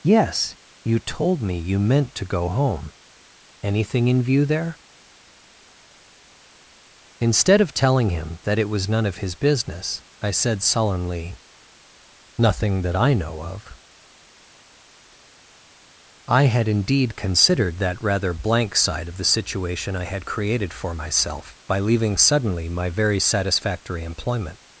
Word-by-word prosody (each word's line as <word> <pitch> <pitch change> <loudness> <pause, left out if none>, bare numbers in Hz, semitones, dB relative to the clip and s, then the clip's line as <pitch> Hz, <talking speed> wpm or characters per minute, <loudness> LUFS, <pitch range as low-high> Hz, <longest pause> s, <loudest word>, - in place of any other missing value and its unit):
"Yes. 210 +6 +3 0.3
You 115 0 +1
told 175 +4 -2
me 90 -3 -3
you 95 +4 -2
meant 130 +6 +1
to - - -6
go 90 -2 -3
home. 90 - -2 0.7
Anything 110 +4 -1
in 125 0 +3
view 135 +3 +2
there?" 160 +2 -3 2.4
Instead 120 - +5
of 190 -8 +1
telling 130 -4 +2
him 85 -1 -7
that 105 +1 -1
it 110 -2 0
was 105 -2 -3
none 110 0 +1
of 100 -3 -4
his 95 -4 -6
business 140 0 -1 0.2
I 105 - -3
said 100 +1 +1
sullenly: 90 -6 0 1.0
"Nothing 105 -4 +1
that 90 0 -3
I 125 +9 +4
know 80 - -4
of." 95 +5 -13 2.5
I 130 +3 +5
had 120 -3 +2
indeed 110 +4 0
considered 95 - +4
that 90 -2 -3
rather 100 -4 -1
blank 110 +5 -1
side 85 0 +2
of 85 - -13
the 95 - -7
situation 95 -1 0
I 90 -1 -5
had 95 +1 -7
created 105 -4 -3
for 85 -3 -8
myself 80 -2 -2
by 95 - 0
leaving 110 0 +1
suddenly 95 - +4
my 90 +1 -4
very 105 +2 0
satisfactory 95 -3 0
employment. 90 +7 -6
100 Hz, 135 wpm, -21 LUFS, 90-120 Hz, 2.5 s, Instead